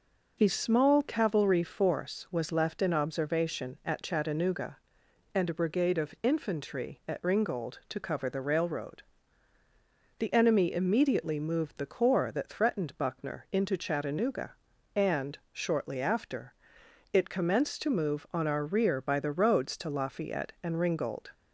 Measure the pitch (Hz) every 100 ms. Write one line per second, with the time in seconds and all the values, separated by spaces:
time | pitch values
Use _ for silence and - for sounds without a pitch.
0 | _ _ _ _ 208 - - 233 269 294
1 | 285 - 220 214 202 175 170 - 190 139
2 | 139 - - 170 160 160 160 - 185 160
3 | 147 160 151 165 165 - 127 135 - 156
4 | - 160 151 151 180 180 123 - _ _
5 | _ _ _ 196 175 170 165 180 180 170
6 | 151 - 240 302 - 160 - 135 131 139
7 | - - 175 202 214 127 117 - _ 202
8 | - 151 131 135 131 156 175 139 107 -
9 | _ _ _ _ _ _ _ _ _ _
10 | _ _ 220 233 226 214 175 - 185 226
11 | 285 226 165 151 156 165 160 - 139 -
12 | 240 226 117 147 - - 233 - 165 -
13 | 135 - 135 - - 190 196 190 - 147
14 | 143 151 247 - - - _ _ _ -
15 | 196 151 135 143 _ - - 151 - 135
16 | 139 226 - 120 123 _ _ - - _
17 | _ 190 185 190 175 208 294 - 302 208
18 | 151 147 - 170 156 147 147 202 220 131
19 | 135 143 147 151 220 180 135 - 160 143
20 | 135 - 156 71 - _ 170 165 175 165
21 | 120 - - - _